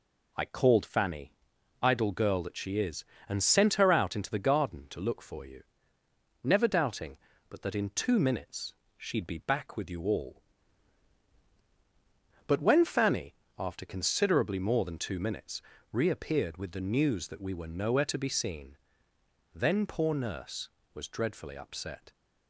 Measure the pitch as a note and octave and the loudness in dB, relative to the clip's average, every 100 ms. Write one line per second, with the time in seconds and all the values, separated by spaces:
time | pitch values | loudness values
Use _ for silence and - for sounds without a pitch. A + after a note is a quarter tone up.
0 | _ _ _ - - - C3 A2+ - - | _ _ _ -6 -6 4 6 6 4 0
1 | F#2+ D#2 C#2 _ _ _ _ _ B2+ B2 | 0 -2 -10 _ _ _ _ _ 2 4
2 | G#2+ F#2 G#2+ F#2+ E2+ - F#2+ G2+ F#2 E2 | 2 2 2 2 -2 -8 -4 -2 -2 -4
3 | - - - G2+ - - G#3 - G3 D#3+ | -16 -20 -6 -2 4 4 4 4 4 4
4 | F#2+ G#2+ - G#2 G#2+ D3 C3 D2 C#2 D2+ | 2 -2 -4 0 2 2 0 -4 -12 -4
5 | G#2 - - D#2 C2+ C2 - _ _ _ | -4 -4 -8 -12 -12 -16 -20 _ _ _
6 | _ _ _ _ A#2+ G3 A3+ F3+ C3+ - | _ _ _ _ 2 4 4 2 0 -2
7 | D2+ C#2 _ _ _ - G2 G#2 G2+ - | -10 -12 _ _ _ -6 -4 -2 -2 -2
8 | - A#3+ C3 G#2+ D2 - - _ _ _ | 0 2 2 0 -6 -12 -12 _ _ _
9 | - A#2 F2 D#2+ - C#3+ - - F2 F2 | -6 -6 -4 -6 -2 -2 -2 -8 -6 -4
10 | F2 G2 C2 - _ _ _ _ _ _ | 0 0 -2 -14 _ _ _ _ _ _
11 | _ _ _ _ _ _ _ _ _ _ | _ _ _ _ _ _ _ _ _ _
12 | _ _ _ _ - C#3 D3+ D4+ E4+ - | _ _ _ _ 0 2 6 6 6 4
13 | G#3+ A2 C#2+ _ _ - F#2 - - F#2+ | 4 2 -4 _ _ -6 -6 -6 -8 -4
14 | F2+ - G3 D#3+ G#2+ G2 F#2+ A#2+ E2+ E2 | -2 0 2 4 2 0 2 2 0 -4
15 | - F#2 G#2 D#2+ - - - - _ A2 | -6 -2 -2 -4 -8 -14 -14 -20 _ 0
16 | F3 - - D#3 F2+ E2 F#2+ F#2+ F#2 A#2+ | 0 0 -2 -2 -2 -6 -8 -4 -2 2
17 | D3+ G2 - F2 F#2+ F2 D#2+ E2+ G#2+ C3 | 2 0 -6 -8 -6 -6 -6 -4 0 0
18 | C#3+ C#3 C3 - G#2 D#2 C#2 C#2 _ _ | 0 -4 -4 -4 -4 -6 -12 -20 _ _
19 | _ _ _ _ _ E2+ B2 G3+ G3+ - | _ _ _ _ _ -2 0 0 -2 0
20 | D#3+ D3+ A#2+ C#2+ - - - _ _ - | 0 0 -2 -6 -10 -12 -12 _ _ -12
21 | D2+ - A2+ - D2 C#2 C2+ - E2+ C#2+ | -10 -4 -4 -4 -12 -12 -12 -10 -10 -12
22 | - _ _ _ | -16 _ _ _